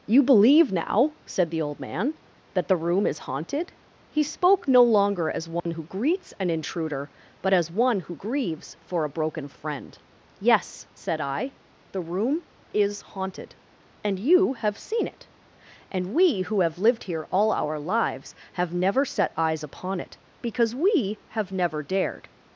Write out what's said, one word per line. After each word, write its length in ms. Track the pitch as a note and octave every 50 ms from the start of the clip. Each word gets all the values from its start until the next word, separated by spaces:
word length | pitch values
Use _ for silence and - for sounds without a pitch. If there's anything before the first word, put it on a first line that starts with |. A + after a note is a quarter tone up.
| _
"You 180 | - G#3+ C4+ B3+
believe 480 | A#3+ C4+ G3+ G3+ B3+ C#4+ D#4 E4 A#3
now," 440 | F#3 F3 - - - G3+ C4+ D#4 - _ _
said 260 | - - G3+ F3 D#3+
the 100 | E3 D#3+
old 180 | D3+ D3 D3 -
man, 360 | C#3+ A2 A#2 D3+ G3+ C#4+ D#4+ _ _ _ _ _ _ _ _
"that 120 | F#3 F3
the 100 | - F#3
room 280 | E3 D#3+ E3+ F3 F#3+ G#3+
is 240 | E3 D3+ - - -
haunted?" 440 | C3 C#3 E3+ - - C#4+ F4+ - - _ _ _ _ _ _ _
He 140 | - D4+ D4
spoke 440 | - - - - F4+ G4 F#4+ -
no 140 | C#4 B3+ B3
longer 480 | B3 A#3+ A3 G3+ G3+ G3+ G3+ F3+ E3 D#3
as 180 | - D#3+ D#3+
one 240 | E3 E3 E3+ - F3
who 140 | - E3+ D#3
greets 500 | - - F#3+ A#3 D4+ F4 F#4+ - - - _
an 100 | F#3+ F3
intruder, 640 | E3 D#3+ D3+ - - E3+ D#3+ D#3 D3 C3+ C#3+ - _ - - - _ _
but 120 | - F#3+ F#3+
as 160 | F3+ E3 -
one 320 | E3+ G3+ B3 B3+ A#3 F#3+
who 140 | D#3+ -
grieves 640 | E3+ - - G#3+ C4 D4 B3+ F#3 D#3+ D3+ - - - -
for 240 | _ - F3+ E3+ D#3
a 40 | D3
broken 400 | - E3 D#3 D#3 - D#3+ C#3 C#3+
friend. 480 | - - - D#3 D3 B2+ F#2+ D#2 - - _ _ _ _ _ _ _ _
"Yes," 480 | G3 A3+ C4 C4+ - - - - - _
said 260 | _ - - G3 E3 D#3
I; 340 | D3 C#3 C3+ D3 A3+ C#4 - _ _ _ _ _ _ _
"the 80 | - F#3+
room 440 | E3+ E3 F3 F#3 G#3+ C4 C#4+ E4+ - _ _ _ _ _ -
is 260 | G#3+ G3+ G3+ G3+ -
haunted." 540 | - - - G3 F#3+ F#3+ - - - - - - _ _ _ _ _ _ _ _ -
"And 140 | G#3 G3 F#3
you 340 | G#3 C4+ F4+ D#4 F#3 A3+
have 240 | C4 - - G#3 G#3
seen 300 | - - - - A#4 C4+
it. 220 | C#3+ - _ - - - _ _ _ _ _ - - - - - _
And 220 | - F#3 F3+ F#3
we, 300 | A3 D#4 F#4+ F4 A#3 F#3
who 180 | F3+ - A3 G3+
have 180 | F3 E3 D3 F3
lived 260 | G3 A3+ B3 A3 -
here 220 | - E3+ D#3+ - -
all 200 | - F#3+ G#3+ A3
our 280 | D#3 A#2 D3+ D3 D#3 D3+
lives, 560 | D3 D#3+ G3+ A#3 F#3 C#3 A#2+ C3+ - - - - - -
have 220 | _ - F3+ D#3+ E3+
never 300 | F3 F3+ F#3+ G3+ B3+ C#4+
set 280 | - - - F3+ - -
eyes 280 | - D#3+ D#3+ D#3+ D3+
upon 360 | D#3 C#3+ - - - F#3 G3 F3
it. 200 | - - - _ _ _ _ _
Because 320 | - A#3+ - - A#3 A3 A3+
we 420 | B3+ D#4+ G4+ A#4+ D4+ G#3 F#3+ A3 - - _
have 220 | - A3+ G3+ F3
never 320 | F#3+ F#3 F3+ E3 D#3 D3+
dared... 460 | D3 - F#3 G3 F3 C3 F2 - - - _ _ _ _ _